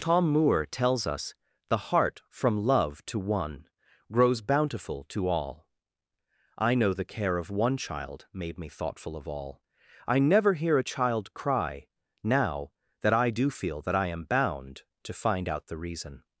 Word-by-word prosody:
Tom 170 -1 +4
Moore 150 0 +4
tells 125 -2 +1
us 75 -1 -4 0.3
"the - - -1
heart - - +3
from 105 -4 0
love 75 - +2
to 115 - -3
one, 95 -7 -3 0.4
grows 125 0 +5
bountiful 140 - -1
to 95 -4 -2
all." 80 -7 -3 0.9
I 110 +2 +3
know 115 -6 +4
the 95 0 -4
care 95 -5 -1
of 85 +2 -6
one 115 +6 +2
child 75 - -7
made 85 -2 -7
me 85 -3 -9
thoughtful 80 +1 -7
of 75 - -12
all. 70 -2 -8 0.5
I 125 - +4
never 200 +9 +6
hear 160 -3 +3
a - - +1
child 120 -7 -1
cry, 70 - -2 0.4
now, 105 - +1 0.3
that 105 - +4
I 120 +2 +5
do 125 +5 +1
feel 105 - -5
that 90 - -2
I 95 0 +2
am 85 -1 -6
bound 65 -2 -1 0.2
to - - -8
find 90 -1 -1
out - - -4
the 80 - -8
reason. 80 -4 -9
105 Hz, 170 wpm, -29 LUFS, 80-125 Hz, 0.9 s, never